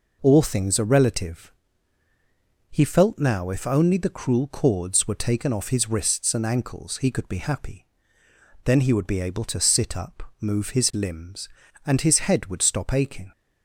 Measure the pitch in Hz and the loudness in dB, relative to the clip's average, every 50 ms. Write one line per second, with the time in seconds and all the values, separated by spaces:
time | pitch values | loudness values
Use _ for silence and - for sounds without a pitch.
0 | _ _ _ _ - 135 135 156 - - - 101 95 98 95 - 110 107 135 143 | _ _ _ _ 4 6 6 6 6 4 -2 -2 -2 0 0 0 2 4 4 4
1 | 135 117 - - 95 85 85 - - - _ _ _ _ _ _ _ _ _ _ | 4 4 2 -2 -4 -4 -10 -14 -20 -20 _ _ _ _ _ _ _ _ _ _
2 | _ _ _ _ _ _ _ _ _ _ _ _ _ _ - - 147 - - 170 | _ _ _ _ _ _ _ _ _ _ _ _ _ _ 0 0 0 4 4 4
3 | 185 220 - - 147 131 110 95 90 90 95 92 - 127 131 147 165 175 185 190 | 4 4 2 -2 0 0 0 -2 -4 -4 -6 -6 -4 0 2 2 4 4 2 0
4 | 175 190 _ - - - 123 120 139 143 - - - 139 101 90 87 95 101 - | -2 -4 _ -4 -2 0 0 0 0 -2 -4 2 2 2 2 2 -4 -2 -2 -2
5 | - - 104 - - 120 120 117 - 143 117 101 - - 131 123 117 107 113 104 | -2 -2 -4 -4 0 0 0 0 0 -4 -4 -4 -2 -2 -2 -2 0 -2 -2 -2
6 | - - - - - - - 117 110 110 120 123 117 - - - - - - - | -2 -2 -4 -2 -4 -4 -2 -2 -2 0 -2 -2 -2 -4 -12 -14 -12 -12 -6 -2
7 | - 131 - - - _ - 90 - - 143 - - - - 95 _ _ _ _ | -2 -2 -2 -2 -6 _ -8 -6 -4 -4 -6 -4 -6 -12 -12 -12 _ _ _ _
8 | _ _ _ _ _ _ _ _ _ _ - - _ - 127 143 131 131 123 104 | _ _ _ _ _ _ _ _ _ _ -20 -4 _ 2 4 4 4 4 2 0
9 | 92 - 104 92 90 92 92 120 113 - - - - - - - 110 - - 90 | 0 -2 -4 -4 -4 -4 -6 -6 -8 -6 -4 -2 0 2 2 2 0 -2 -4 -8
10 | 90 - _ - - - - _ 113 104 104 104 104 - - 131 123 - - 104 | -8 -10 _ -14 -14 -14 -10 _ -4 -2 -2 -2 -2 0 0 0 0 0 -2 -2
11 | 101 92 80 80 82 90 101 - - - - _ _ _ _ - - - 139 131 | -4 -4 -6 -10 -14 -14 -14 -16 -16 -16 -18 _ _ _ _ -12 -2 -2 0 2
12 | - 160 - - - - 190 - - - 92 - - - - 101 87 - 135 135 | 4 4 4 4 4 2 0 0 0 -6 -6 -2 -2 0 0 -2 -4 0 0 0
13 | 139 - - - 95 98 _ _ _ _ _ _ | 0 -2 -6 -14 -14 -14 _ _ _ _ _ _